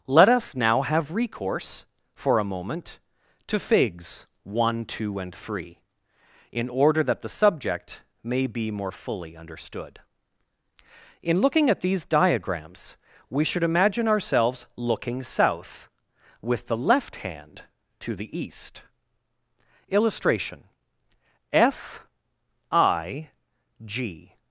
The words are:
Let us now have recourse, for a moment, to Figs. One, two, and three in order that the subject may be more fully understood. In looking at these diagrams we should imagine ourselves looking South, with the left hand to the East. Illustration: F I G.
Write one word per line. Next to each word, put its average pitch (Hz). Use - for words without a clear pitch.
Let 160
us 247
now 117
have 151
recourse, 165
for 123
a 107
moment, 98
to 208
Figs. 104
One, 113
two, 104
and 92
three 87
in 117
order 143
that 123
the 113
subject 135
may 127
be 110
more 101
fully 85
understood. 80
In 170
looking 285
at 196
these 185
diagrams 98
we 143
should 165
imagine 190
ourselves 131
looking 120
South, -
with 120
the 113
left 196
hand 78
to 113
the 98
East. -
Illustration: 185
F -
I 107
G. 101